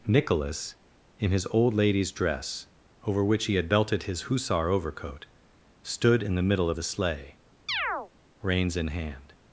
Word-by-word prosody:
Nicholas, 70 -1 +1 0.5
in 105 - +1
his 95 -1 +1
old 115 +1 +4
lady's 100 -3 +3
dress - - -3 0.4
over 100 -1 +1
which 110 +2 +2
he 105 - 0
had 90 -3 +1
belted 105 -2 +3
his 90 -4 -4
hussar 130 -11 0
overcoat, 90 -4 -3 0.6
stood 120 -2 +3
in 100 -2 -2
the 90 0 +1
middle 95 -3 +2
of 85 - -1
the 85 - -7
sleigh, 80 -6 -3 1.0
reins 90 -2 0
in 80 -2 -1
hand. 75 -3 -8
95 Hz, 150 wpm, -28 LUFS, 85-105 Hz, 1.0 s, old